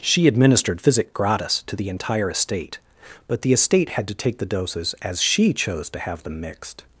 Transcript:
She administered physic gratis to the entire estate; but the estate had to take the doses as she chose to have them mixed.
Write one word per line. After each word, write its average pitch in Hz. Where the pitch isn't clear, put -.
She -
administered 123
physic 123
gratis 101
to -
the 95
entire 98
estate; -
but 120
the 131
estate 180
had 104
to 104
take -
the 87
doses 92
as 92
she 208
chose -
to -
have 85
them 78
mixed. -